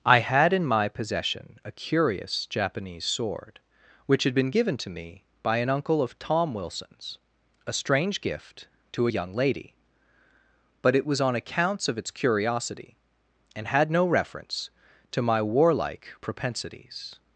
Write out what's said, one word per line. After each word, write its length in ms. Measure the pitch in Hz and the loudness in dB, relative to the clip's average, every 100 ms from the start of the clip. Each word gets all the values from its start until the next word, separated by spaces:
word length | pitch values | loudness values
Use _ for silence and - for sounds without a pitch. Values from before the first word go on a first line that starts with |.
I 140 | 120 123 | 6 4
had 320 | 110 135 165 | 6 4 4
in 140 | 190 | 2
my 220 | 160 110 104 | 2 2 2
possession 720 | - 110 92 - - - - | -4 -4 -2 -4 -8 -12 -16
a 80 | - | -16
curious 760 | - - 160 151 90 - - - | -14 -2 2 2 0 -6 -8 -4
Japanese 580 | 113 98 - 95 85 | -2 -2 -4 -10 -8
sword, 540 | - - 113 87 - - _ _ _ _ - | -6 -4 -4 -6 -10 -20 _ _ _ _ 2
which 160 | 135 | 4
had 100 | 139 | 4
been 160 | 127 131 | 2 2
given 280 | 214 226 131 | 2 0 -2
to 120 | - | -6
me 340 | 85 85 85 _ _ | -10 -12 -16 _ _
by 140 | 110 117 | -2 0
an 120 | 123 | 0
uncle 320 | 139 143 156 | -2 0 0
of 160 | 127 - | 0 -4
Tom 360 | - 160 165 | 0 2 2
Wilson's 680 | 107 82 - - _ - - _ _ _ _ - | -2 -6 -10 -14 _ -16 -18 _ _ _ _ -6
a 60 | |
strange 480 | - - 139 185 202 | -6 0 2 2 -2
gift 460 | 98 76 - - - _ _ | -4 -6 -10 -20 -20 _ _
to 140 | - | 0
a 40 | 120 | 0
young 260 | 107 90 | 0 -4
lady; 400 | 101 139 113 - _ _ _ _ _ _ _ _ _ _ _ | 0 0 0 -8 _ _ _ _ _ _ _ _ _ _ _
but 140 | 127 | 4
it 100 | 135 | 4
was 160 | 147 135 | 2 0
on 140 | 135 | 0
accounts 540 | 120 - - 180 202 - | 0 -2 -2 0 -2 -4
of 100 | 110 | -4
its 120 | - | -8
curiosity, 840 | - 131 107 110 120 - 107 - _ _ _ _ _ _ | -2 2 2 0 -2 -6 -10 -16 _ _ _ _ _ _
and 120 | 107 107 | -12 0
had 240 | 139 156 | 2 4
no 160 | 165 180 | 2 4
reference 640 | 131 85 78 - - - _ _ _ _ | 2 0 -10 -10 -10 -10 _ _ _ _
to 100 | - | -2
my 220 | 120 110 | 2 2
warlike 680 | 107 120 165 135 73 - - - | 2 4 4 4 -2 -6 -16 -10
propensities. 960 | - - 127 113 90 - - - - - _ | -10 -6 -6 -6 -10 -14 -16 -16 -16 -18 _